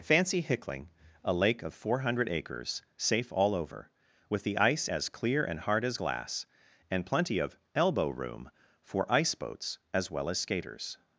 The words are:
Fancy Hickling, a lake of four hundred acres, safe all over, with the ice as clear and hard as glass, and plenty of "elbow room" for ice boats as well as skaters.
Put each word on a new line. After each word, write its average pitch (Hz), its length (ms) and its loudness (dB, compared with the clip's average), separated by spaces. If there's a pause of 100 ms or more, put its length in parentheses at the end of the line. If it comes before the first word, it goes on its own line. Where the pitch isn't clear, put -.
Fancy 180 400 4
Hickling, 71 480 -4 (340)
a - 80 0
lake 98 300 4
of 82 140 -8
four 117 240 -2
hundred 123 280 0
acres, 69 540 -4 (160)
safe 113 340 0
all 98 220 4
over, 65 380 -4 (380)
with 101 140 0
the 101 140 0
ice 123 300 4
as 78 240 -2
clear 131 340 0
and 82 180 -4
hard 107 220 2
as 123 140 -2
glass, 62 520 -4 (440)
and 92 160 0
plenty 143 320 0
of 71 180 -2 (200)
"elbow 139 320 2
room" 62 420 -8 (320)
for 95 260 0
ice 143 260 2
boats - 440 -10 (140)
as 92 180 0
well 73 180 -2
as 92 80 -2
skaters. - 600 -6 (220)